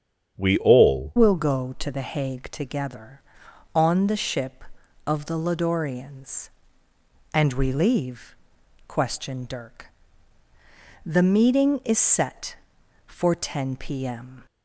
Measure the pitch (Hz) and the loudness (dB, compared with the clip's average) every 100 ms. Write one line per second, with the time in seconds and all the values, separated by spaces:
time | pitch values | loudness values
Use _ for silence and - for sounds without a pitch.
0 | _ _ _ - 95 95 107 123 80 65 | _ _ _ -2 2 4 6 8 8 4
1 | 76 233 220 180 151 131 127 127 - 135 | -4 4 4 4 -2 -2 -6 -6 -6 -6
2 | 123 - 135 127 - - 139 143 139 113 | -8 -6 -6 -8 -12 -10 -8 -6 -6 -10
3 | 113 135 _ _ - - _ 165 160 180 | -18 -20 _ _ -20 -20 _ 2 2 2
4 | 196 208 - - 131 - - - _ - | 0 -2 -2 -4 -4 -10 -16 -16 _ -12
5 | - 151 147 165 170 165 170 170 151 123 | -4 -4 -4 -4 -2 -2 -2 -2 -4 -8
6 | 135 135 131 - - _ _ _ _ _ | -12 -18 -12 -12 -14 _ _ _ _ _
7 | _ _ _ 156 151 127 131 135 196 247 | _ _ _ 0 0 2 0 2 2 2
8 | 127 123 - - _ _ _ _ - - | -2 -10 -20 -20 _ _ _ _ -6 -2
9 | 127 - - 131 123 127 113 - - _ | -2 -4 -8 -8 -8 -12 -14 -20 -20 _
10 | _ _ _ _ _ _ _ - - - | _ _ _ _ _ _ _ -20 -20 -16
11 | 170 160 180 202 240 262 277 285 - 226 | -2 2 4 6 4 4 2 2 0 2
12 | - - 131 - - - _ _ _ _ | 4 2 0 -4 -14 -14 _ _ _ _
13 | _ - 175 170 - 147 135 131 - 139 | _ -2 0 0 -4 -4 -4 -6 -6 -6
14 | 131 117 127 127 - _ | -6 -8 -14 -20 -20 _